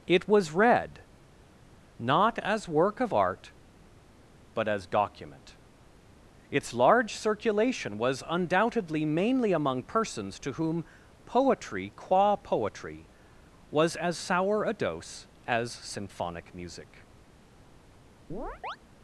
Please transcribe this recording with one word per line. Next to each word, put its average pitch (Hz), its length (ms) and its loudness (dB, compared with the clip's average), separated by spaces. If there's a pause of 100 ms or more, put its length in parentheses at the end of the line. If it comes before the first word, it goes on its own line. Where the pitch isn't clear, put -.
It 180 200 4
was 196 240 4
read, 156 540 4 (920)
not 160 400 2
as 202 280 -4
work 175 320 2
of 226 140 -2
art, 95 380 0 (1000)
but 110 140 0
as 101 200 -2
document; 85 720 -2 (920)
its - 240 -2
large 190 400 4
circulation 214 840 -2
was 123 300 0
undoubtedly 175 800 0
mainly 208 460 0
among 139 320 0
persons 110 560 -4
to 139 140 -6
whom 160 320 -4 (400)
poetry 185 680 0
qua 202 440 2
poetry 92 760 -6 (600)
was 160 260 2
as 170 220 -2
sour 190 480 0
a 233 80 -2
dose 90 540 -6 (200)
as 120 240 0
symphonic 90 840 -10
music. - 520 -16 (2000)